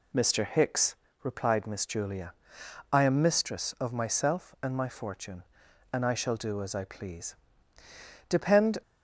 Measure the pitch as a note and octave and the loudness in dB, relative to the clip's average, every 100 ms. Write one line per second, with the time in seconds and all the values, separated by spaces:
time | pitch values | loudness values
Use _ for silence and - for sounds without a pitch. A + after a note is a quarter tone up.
0 | _ B2 A#2 - G#2 D#3+ D3+ - - - | _ 2 2 2 0 2 2 2 -2 -2
1 | _ _ C3 - A#2+ A2 G#2+ G2+ - A2 | _ _ -8 -2 2 2 0 -6 -4 -2
2 | G2+ G2 F2 - _ - - - - C#3 | -4 -6 -10 -16 _ -18 -18 -18 2 4
3 | C#3 C#3 E3 D#3+ - F#2+ - - B2 A#2+ | 6 4 4 2 -2 -6 -8 -4 -4 -2
4 | A2+ - C#3+ F3 - - C3+ C3 C3 - | -2 0 0 -2 -8 -8 -4 -2 -4 -6
5 | A2 F#2+ - F2+ - _ - _ _ B2+ | -8 -8 -12 -12 -16 _ -20 _ _ -2
6 | B2 A#2+ - A2+ A2 G2+ G2 G2+ F#2+ - | 0 0 -2 -2 -2 -4 -4 -6 -6 -10
7 | G2 E2 - - _ _ _ - - - | -10 -10 -12 -14 _ _ _ -20 -20 -20
8 | - - _ E3+ - G#3 A3 G#3+ _ _ | -20 -20 _ 0 6 6 6 0 _ _